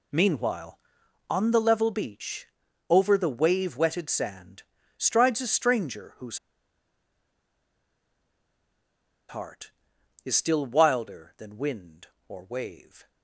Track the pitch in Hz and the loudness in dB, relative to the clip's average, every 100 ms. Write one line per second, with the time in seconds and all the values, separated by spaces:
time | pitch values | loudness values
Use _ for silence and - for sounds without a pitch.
0 | _ 147 196 135 117 85 85 _ _ _ | _ 2 2 2 -2 -4 -10 _ _ _
1 | _ _ _ 170 220 226 220 214 226 208 | _ _ _ -2 2 4 4 2 2 -2
2 | 135 101 - - - _ _ _ _ 180 | -6 -8 -12 -12 -14 _ _ _ _ 4
3 | 190 202 175 120 160 190 185 120 160 175 | 6 2 2 2 2 2 -2 0 0 0
4 | 151 - 113 95 92 98 _ _ _ _ | -4 -4 -4 -6 -18 -20 _ _ _ _
5 | - 220 254 226 254 - 240 247 156 107 | 0 4 4 2 -4 0 2 0 -2 -8
6 | 92 _ 123 - _ _ _ _ _ _ | -14 _ -10 -10 _ _ _ _ _ _
7 | _ _ _ _ _ _ _ _ _ _ | _ _ _ _ _ _ _ _ _ _
8 | _ _ _ _ _ _ _ _ _ _ | _ _ _ _ _ _ _ _ _ _
9 | _ _ - 117 87 - - _ _ _ | _ _ -14 -10 -10 -14 -20 _ _ _
10 | _ _ 135 - 160 156 135 131 160 127 | _ _ -4 -2 0 -2 0 4 4 2
11 | 101 90 82 _ 104 107 143 113 87 80 | -4 -14 -18 _ -14 -6 -6 -6 -14 -20
12 | - _ _ 95 95 123 113 82 73 - | -20 _ _ -16 -8 -8 -8 -12 -20 -20
13 | - _ | -20 _